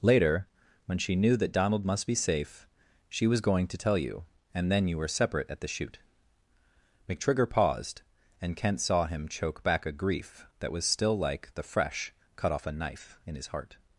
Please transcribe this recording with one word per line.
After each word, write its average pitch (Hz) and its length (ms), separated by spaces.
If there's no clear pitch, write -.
Later, 92 460
when 92 120
she 92 180
knew 110 220
that 92 140
Donald 101 340
must 95 220
be 120 80
safe, - 540
she - 200
was 117 120
going 92 280
to - 100
tell 104 200
you. 57 260
And 90 180
then 98 160
you 82 100
were 78 100
separate 78 420
at - 100
the - 80
Chute." - 320
McTrigger 127 400
paused, 78 540
and 87 140
Kent 101 240
saw 87 260
him 78 220
choke - 340
back 85 240
a 78 60
grief 85 540
that 64 120
was 85 140
still 107 320
like 71 360
the - 80
fresh - 520
cut 85 160
off 73 140
a 78 60
knife 73 540
in 82 100
his - 120
heart. - 280